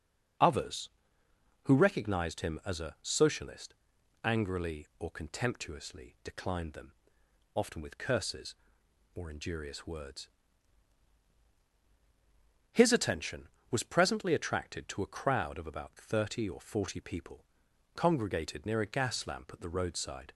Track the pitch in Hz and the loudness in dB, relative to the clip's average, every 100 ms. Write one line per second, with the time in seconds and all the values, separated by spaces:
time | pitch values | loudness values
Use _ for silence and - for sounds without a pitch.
0 | _ _ _ _ 165 113 - - - _ | _ _ _ _ 6 6 -2 -8 -12 _
1 | _ _ _ _ _ _ - 135 196 147 | _ _ _ _ _ _ 4 6 6 4
2 | 104 92 82 - 85 78 - 85 78 - | 0 0 0 -2 -4 -4 -6 -6 -6 -10
3 | - - 156 - 64 - - - _ _ | -4 4 4 4 -8 -12 -18 -20 _ _
4 | _ _ 110 113 98 92 85 76 - _ | _ _ 2 2 2 0 -2 -6 -12 _
5 | 85 - 80 - 120 - - 73 - - | -10 -8 -10 -2 -4 -2 -10 -10 -12 -14
6 | 62 _ - - - 90 80 - 67 _ | -18 _ -14 -6 -4 -2 -4 -10 -16 _
7 | _ _ _ _ _ - 104 - 73 - | _ _ _ _ _ -4 -4 -6 -12 -8
8 | - 120 - 67 - - _ _ _ _ | -2 -2 -2 -8 -12 -16 _ _ _ _
9 | _ - 85 76 92 82 71 67 - 80 | _ -10 -10 -8 -6 -6 -8 -10 -10 -10
10 | 69 - - _ _ _ _ _ _ _ | -10 -14 -16 _ _ _ _ _ _ _
11 | _ _ _ _ _ _ _ _ _ _ | _ _ _ _ _ _ _ _ _ _
12 | _ _ _ _ _ _ _ - 240 240 | _ _ _ _ _ _ _ 8 8 8
13 | - 87 - 71 76 _ _ - - - | 4 -2 -4 -8 -16 _ _ -2 2 4
14 | 185 220 190 139 - 104 - - 73 - | 6 4 2 0 2 -2 -2 -12 -8 -6
15 | 95 - 139 127 76 71 80 76 71 - | -6 -2 2 2 0 -6 -8 -8 -10 -16
16 | - 110 107 - 104 64 - 110 92 87 | -2 0 0 -2 -4 -6 -4 -2 -2 -6
17 | - 85 - - _ _ _ _ _ - | -6 -8 -8 -18 _ _ _ _ _ 2
18 | 175 156 104 87 80 - 104 113 104 139 | 4 4 2 -2 -2 -6 -2 0 0 0
19 | 131 - - 65 65 - 87 90 90 - | -2 -2 -6 -8 -10 -12 -6 -2 -2 -2
20 | - 65 65 | -8 -10 -12